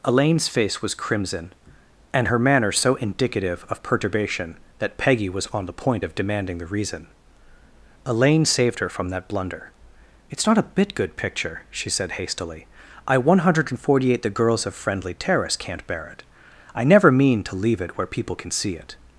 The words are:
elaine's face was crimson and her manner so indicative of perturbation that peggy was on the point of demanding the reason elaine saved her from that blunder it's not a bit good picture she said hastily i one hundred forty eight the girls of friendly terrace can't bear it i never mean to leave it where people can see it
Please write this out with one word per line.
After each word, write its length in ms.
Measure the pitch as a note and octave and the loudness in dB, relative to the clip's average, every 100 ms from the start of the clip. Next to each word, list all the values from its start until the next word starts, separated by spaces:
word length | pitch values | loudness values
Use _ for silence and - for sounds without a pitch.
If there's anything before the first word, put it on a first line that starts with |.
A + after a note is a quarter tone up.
elaine's 440 | - B2+ D3+ D#3+ - | 2 2 4 2 0
face 340 | - G2+ - | 0 -2 -2
was 140 | G#2 | -6
crimson 580 | - - A2 F#2 F2+ E2+ - - - _ _ _ | -6 -4 -4 -2 -6 -10 -18 -20 -20 _ _ _
and 180 | C3+ G#2+ | -2 0
her 120 | A#2 | 2
manner 320 | B2+ C#3 G#2+ | 4 4 2
so 240 | - B2 | 2 0
indicative 680 | C3 A2 - B2 G#2 F#2 F2 - | 0 -2 -2 -2 0 -2 -4 -8
of 160 | - | -10
perturbation 760 | - A#2+ G2+ G#2+ G#2 - E2+ E2+ - - | -2 0 0 -2 -2 -4 -8 -10 -20 -8
that 200 | G#2+ - | -8 -2
peggy 300 | C#3+ B2 G2 | 2 2 0
was 200 | F#2+ - | -4 -4
on 180 | G#2+ | -6
the 80 | F2+ | -6
point 320 | - C#3 A2 | -4 -2 -2
of 100 | F2+ | -4
demanding 460 | - G2 G#2 F#2+ E2+ | -4 -2 -2 -4 -8
the 80 | E2+ | -6
reason 400 | G2+ G2+ E2 E2 _ _ _ - - - - - _ | -4 -4 -8 -14 _ _ _ -20 -20 -20 -20 -20 _
elaine 400 | - A#2 C3+ D#3 | -4 2 4 4
saved 320 | D3+ - A#2+ - | 4 2 0 0
her 120 | F2+ | -6
from 200 | - F2+ | -4 -4
that 180 | F#2 - | -6 -4
blunder 440 | G2+ F#2 E2+ - _ - - - _ _ | -6 -4 -8 -14 _ -20 -20 -20 _ _
it's 160 | - | -2
not 140 | A3 A3 | 2 2
a 120 | - | 2
bit 220 | - G3+ | -2 -2
good 240 | - F#2+ - | -2 -4 -4
picture 460 | G2 - E2 E2 - | -6 -4 -8 -10 -14
she 180 | - G2+ | -10 -6
said 320 | - F#2 - | -4 -4 -6
hastily 480 | F2+ - F2 D#2+ - - - - - | -8 -6 -8 -10 -18 -20 -20 -12 0
i 100 | C3 | 2
one 220 | B2+ F#3+ | 6 6
hundred 300 | F3 D#3+ - | 6 2 0
forty 260 | B2 - C#3 | -2 2 4
eight 280 | B2+ A#2+ | 4 2
the 80 | G#2+ | 0
girls 360 | G2 A#2 A2+ G2 | 2 2 2 -2
of 80 | |
friendly 400 | - - G2 F2+ | -4 -4 -4 -6
terrace 400 | E2+ - E3 E2+ | -6 0 0 0
can't 320 | - - F2+ - | -6 -6 -10 -8
bear 220 | E2+ - | -8 -8
it 140 | - - - - - - | -18 -20 -20 -20 -20 -12
i 80 | - | 0
never 260 | B2+ G3+ F3 | 6 8 8
mean 360 | C3 C#3 A2+ | 6 4 2
to 100 | F#2 | -2
leave 260 | F#2+ A2 G#2 | -2 0 0
it 160 | E2+ - | -4 -6
where 100 | F#2 | -6
people 280 | - G#2+ | -4 -6
can 160 | - - | -8 -6
see 240 | - G#2 | -4 -4
it 220 | E2 - - - | -6 -12 -20 -20